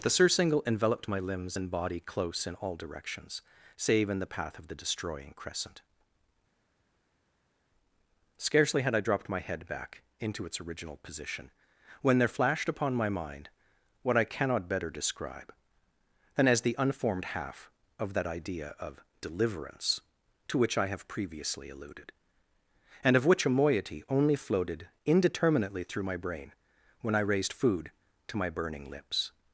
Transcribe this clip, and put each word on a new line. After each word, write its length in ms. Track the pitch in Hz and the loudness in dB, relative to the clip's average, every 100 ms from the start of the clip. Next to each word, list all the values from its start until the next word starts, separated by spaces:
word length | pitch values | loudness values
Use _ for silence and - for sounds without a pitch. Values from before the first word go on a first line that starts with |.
The 80 | 127 | 2
surcingle 540 | - 180 - 170 151 | 6 6 6 4 2
enveloped 460 | 120 107 110 117 - | 0 2 2 0 -2
my 100 | 98 | -4
limbs 380 | 95 95 90 98 | -2 -4 -4 -6
and 160 | 92 | -4
body 280 | 87 90 87 | -2 -2 -4
close 460 | - - 87 - 92 | -6 -4 -2 -4 -6
in 80 | 87 | -6
all 200 | 95 85 | -8 -8
directions, 640 | 82 76 - - 80 - _ - - - | -10 -10 -10 -12 -12 -16 _ -20 -20 -6
save 340 | - 110 104 | 2 4 4
in 100 | 98 | 0
the 80 | 92 | -2
path 320 | - 78 - | -6 -6 -8
of 80 | 80 | -14
the 80 | 78 | -8
destroying 580 | - - 90 73 71 - | -6 -4 -4 -6 -10 -12
crescent. 460 | - - - - _ _ _ _ _ _ _ _ _ _ _ _ _ _ _ _ _ _ _ _ _ _ _ _ _ _ | -10 -8 -10 -14 _ _ _ _ _ _ _ _ _ _ _ _ _ _ _ _ _ _ _ _ _ _ _ _ _ _
Scarcely 460 | - 147 147 147 | 2 4 4 2
had 120 | 127 | 2
I 60 | 113 | 0
dropped 280 | 101 101 - | 2 0 0
my 100 | 92 | -6
head 280 | - 82 85 | -4 -8 -6
back 360 | 67 - - _ _ | -10 -10 -16 _ _
into 240 | 110 104 | -6 -6
its 160 | 87 - | -8 -8
original 380 | 82 80 82 71 | -8 -10 -10 -12
position, 520 | - 73 - - 62 _ _ _ - - | -14 -12 -10 -10 -12 _ _ _ -20 -2
when 160 | 135 127 | 4 6
there 100 | 120 | 4
flashed 400 | - 127 156 - | 4 2 2 -2
upon 260 | - 143 | -2 -2
my 140 | 123 107 | 2 0
mind 400 | 98 78 71 73 _ _ _ _ _ | 0 -4 -10 -16 _ _ _ _ _
what 160 | 123 117 | 2 2
I 60 | |
cannot 440 | 113 - 135 120 87 | 2 0 2 2 0
better 220 | 95 85 | -2 -2
describe 600 | 76 - - 69 65 - _ _ _ _ _ _ _ _ | -4 -6 -4 -10 -10 -16 _ _ _ _ _ _ _ _
than 120 | - 131 | 4 6
as 140 | 120 | 6
the 140 | 120 117 | 2 2
unformed 500 | 135 - 120 92 - | 0 2 0 0 -2
half 440 | 92 69 - - _ _ - | -6 -8 -10 -20 _ _ -8
of 140 | 104 | -2
that 140 | 95 85 | -2 -2
idea 480 | 85 82 87 73 - | -4 -6 -6 -8 -8
of 220 | 80 69 _ _ | -10 -12 _ _
deliverance 800 | 92 90 113 90 69 - - - _ _ _ _ - | -10 0 0 0 -10 -8 -4 -4 _ _ _ _ -4
to 100 | 143 | 2
which 180 | 117 - | 2 2
I 120 | 98 | 0
have 180 | 98 - | -4 -8
previously 640 | - 95 78 71 - 69 | -6 -6 -6 -8 -8 -10
alluded, 420 | 67 73 - - _ _ _ _ _ _ _ _ - | -14 -14 -16 -20 _ _ _ _ _ _ _ _ 0
and 140 | 131 127 | 4 6
of 80 | |
which 220 | 139 185 143 | 6 4 4
a 20 | |
moiety 560 | 127 147 110 - 76 - | 4 4 4 0 -12 0
only 240 | 135 147 | 4 4
floated 540 | 143 - 101 87 82 85 _ - | 2 2 0 0 -4 -10 _ 4
indeterminately 800 | 175 175 - 165 147 98 98 | 4 4 2 4 4 2 -4
through 180 | 87 104 | -6 -4
my 140 | 95 90 | -4 -2
brain 360 | 90 80 69 _ _ _ _ _ | -4 -6 -10 _ _ _ _ _
when 140 | 113 | 0
I 60 | 107 | 2
raised 320 | 104 101 92 | 2 2 0
food 380 | - 131 90 80 _ _ _ - | 2 2 2 -4 _ _ _ -8
to 100 | 107 | -2
my 140 | 90 | -2
burning 400 | 82 82 73 71 | -2 -4 -6 -10
lips. 400 | 71 _ - - _ _ | -14 _ -4 -4 _ _